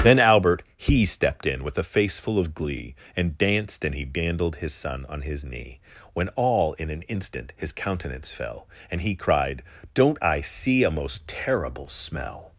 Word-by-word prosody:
Then 120 +2 +10
Albert 105 -7 +7
he 135 -6 +4
stepped 95 - +1
in 65 0 -1
with 75 - -7
a - - +1
face 100 -2 +2
full 110 -2 -1
of 80 -4 -2
glee, 70 -7 -6 0.2
And 85 -4 -1
danced 105 0 +1
and 75 - -1
he 70 +1 -5
dandled 85 +4 -2
his - - -4
son 65 0 -5
on 75 0 -9
his 75 0 -7
knee, - - -12 0.3
When 85 +2 -1
all 115 -10 +2
in 80 -1 -7
an 80 +2 -7
instant 100 -1 -6
his - - -5
countenance 90 -10 -4
fell, - - -9 0.2
And 85 - -4
he 105 +3 -1
cried 70 -7 +1 0.3
"don't 140 +3 +5
I 75 -3 +2
see 130 - +3
a - - +4
most 75 -3 -2
terrible 65 +3 -3
smell!" - - -1
85 Hz, 185 wpm, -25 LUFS, 70-100 Hz, 0.3 s, Then